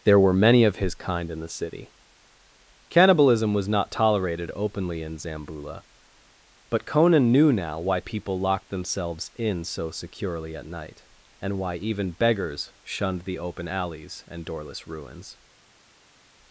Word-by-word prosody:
There 100 Hz, -2 st, +8 dB
were 95 Hz, -1 st, +6 dB
many 115 Hz, +6 st, +7 dB
of 105 Hz, -3 st, +3 dB
his 95 Hz, -3 st, -2 dB
kind 85 Hz, -2 st, -5 dB
in 80 Hz, -1 st, -8 dB
the 80 Hz, -, -10 dB
city. 80 Hz, 0 st, -8 dB, 1.0 s
Cannibalism 145 Hz, -, +6 dB
was 100 Hz, -2 st, -1 dB
not 105 Hz, -2 st, 0 dB
tolerated 95 Hz, -6 st, +1 dB
openly 95 Hz, -5 st, -4 dB
in 80 Hz, 0 st, -9 dB
Zamboula. 75 Hz, -2 st, -10 dB, 0.9 s
But -, -, -1 dB
Conan 155 Hz, -6 st, +5 dB
knew 145 Hz, +4 st, +7 dB
now 80 Hz, -, -3 dB
why 95 Hz, +1 st, 0 dB
people 100 Hz, -2 st, -6 dB
locked 95 Hz, +1 st, -1 dB
themselves 90 Hz, -3 st, -4 dB
in 105 Hz, -8 st, -3 dB
so 80 Hz, -2 st, -4 dB
securely 80 Hz, -2 st, -7 dB
at 80 Hz, -, -11 dB
night, 80 Hz, -1 st, -12 dB, 0.4 s
and 100 Hz, 0 st, -4 dB
why 90 Hz, -2 st, -4 dB
even 100 Hz, -1 st, -4 dB
beggars 100 Hz, -7 st, 0 dB
shunned 95 Hz, -3 st, -4 dB
the 95 Hz, 0 st, -6 dB
open 85 Hz, 0 st, -8 dB
alleys 85 Hz, -4 st, -7 dB
and 85 Hz, -1 st, -11 dB
doorless 80 Hz, -1 st, -9 dB
ruins. 80 Hz, -3 st, -13 dB
95 Hz, 145 wpm, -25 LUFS, 85-105 Hz, 1.0 s, There